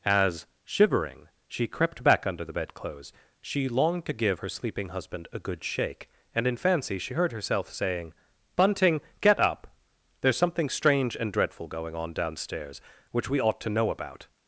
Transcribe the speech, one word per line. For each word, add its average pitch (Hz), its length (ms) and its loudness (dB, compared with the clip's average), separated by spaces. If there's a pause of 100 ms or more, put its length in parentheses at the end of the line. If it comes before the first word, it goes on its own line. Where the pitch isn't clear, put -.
As, 98 440 2 (160)
shivering, 80 640 2 (200)
she - 200 -2
crept - 360 -2
back 123 220 6
under 85 180 -2
the 80 100 -8
bedclothes, 78 600 -6 (280)
she 135 280 -4
longed 160 360 0
to 147 80 -4
give 104 280 0
her 95 100 -6
sleeping 101 400 -6
husband 87 440 -6
a 87 60 -6
good 85 240 -4
shake, - 460 -4 (260)
and 117 120 0
in 123 100 0
fancy 147 420 0
she - 160 -8
heard 165 180 0
herself 104 360 -2
saying, 87 440 -4 (420)
"Bunting, 185 460 4 (180)
get 208 220 4
up! 87 340 0 (460)
There's 131 160 2
something 170 320 0
strange 139 480 2
and 110 160 -2
dreadful 90 340 0
going 82 280 -6
on 82 180 -4
downstairs 80 680 -6 (300)
which 120 180 -4
we 139 120 0
ought 110 180 0
to - 100 -4
know 107 220 0
about." - 380 -8 (200)